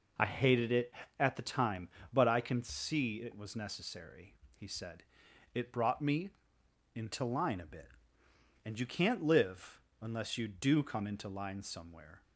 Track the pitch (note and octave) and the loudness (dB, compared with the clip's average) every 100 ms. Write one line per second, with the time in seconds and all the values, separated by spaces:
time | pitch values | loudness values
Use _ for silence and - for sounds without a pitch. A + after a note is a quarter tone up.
0 | _ - G#2+ - C3 B2 A#2 B2 A#2+ - | _ -2 -2 4 6 6 6 2 0 -10
1 | - - C3+ - - - A2+ F#2 F2+ - | -18 0 0 0 -6 0 0 0 -8 -14
2 | - C3 A#2 A#2+ - B2 - - - D#3 | 0 6 6 6 2 -2 -2 -8 -2 -2
3 | B2 G#2 A#2+ G2+ G#2 A2+ G#2 - - F2+ | -2 -4 -8 -10 -10 -8 -8 -8 -10 -12
4 | E2 C#2 G2 - - _ G2 - F2+ D#2+ | -14 -18 -20 -20 -20 _ -10 -10 -10 -12
5 | - _ - - - B2+ A#2+ A#2+ A#2 - | -20 _ -20 -20 -6 -6 -4 2 2 2
6 | D3 D3 G3 _ _ _ _ _ _ A#2 | 0 0 -4 _ _ _ _ _ _ -10
7 | A2 - B2 B2+ F3 F#2+ D#2+ E2 D2+ - | -8 -4 -2 0 0 -2 -8 -14 -16 -20
8 | _ _ _ _ _ _ A2 G#2+ B2 - | _ _ _ _ _ _ -10 -6 -4 2
9 | F#3 A3+ D#3 D#3+ G2 F#2 - - _ _ | 2 2 6 6 6 0 -16 -20 _ _
10 | A2 A2+ G#2+ - A2 F#2 C3+ D3+ C#3+ A2 | -6 -4 -4 -4 -6 0 4 4 2 -2
11 | G#2 G2+ G#2 G2 G2 G2 F#2+ F2+ E2 E2 | -2 -4 -6 -6 -6 -6 -8 -12 -12 -16
12 | D2+ F2 _ | -20 -20 _